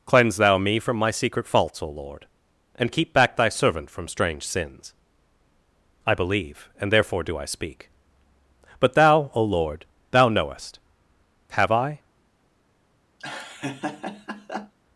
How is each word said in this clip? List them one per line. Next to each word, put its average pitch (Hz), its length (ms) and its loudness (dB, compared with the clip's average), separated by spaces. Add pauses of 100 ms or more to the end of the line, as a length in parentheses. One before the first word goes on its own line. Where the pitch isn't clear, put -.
"Cleanse 117 320 4
thou 101 200 6
me 101 220 0
from 120 180 -4
my 110 140 0
secret 120 360 -4
faults," 95 340 0
O 82 80 -8
Lord, 73 380 -14 (480)
"and 120 160 -2
keep 160 220 -4
back 127 220 4
thy 113 140 2
servant 82 400 -2
from 85 180 -14
strange 80 360 -4
sins." 73 500 -8 (1120)
"I 110 100 2
believe, 90 540 -6 (100)
and 101 120 -4
therefore 101 320 2
do 82 140 -6
I 71 80 -10
speak." - 460 -12 (880)
But 127 140 2
thou, 151 400 4
O 117 100 0
Lord, 85 420 -2 (240)
thou 127 200 6
knowest. 82 500 -4 (720)
Have 101 200 2
I 135 300 -2 (3000)